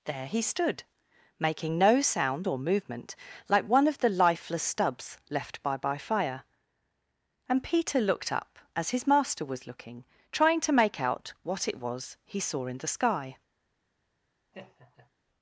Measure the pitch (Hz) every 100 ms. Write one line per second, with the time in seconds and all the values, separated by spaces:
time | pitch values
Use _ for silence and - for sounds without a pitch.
0 | - 135 135 226 220 - 339 147 - _
1 | _ _ _ _ 160 160 156 165 196 254
2 | 277 180 135 143 180 131 143 196 - 120
3 | - - - - - 202 151 254 294 277
4 | 233 180 175 165 - 165 - - 170 127
5 | - - _ 143 - - 143 135 143 143
6 | - 214 151 131 _ _ _ _ _ _
7 | _ _ _ _ - 262 - 339 320 269
8 | 202 - - - - - _ - 160 247
9 | 277 285 269 - 139 131 - - 117 120
10 | - _ _ - 311 330 311 269 214 -
11 | 127 - - - 160 185 - 127 123 127
12 | - - _ 135 - 143 127 127 120 -
13 | 247 175 131 - _ _ _ _ _ _
14 | _ _ _ _ _ - - _ 127 _
15 | 123 _ _ _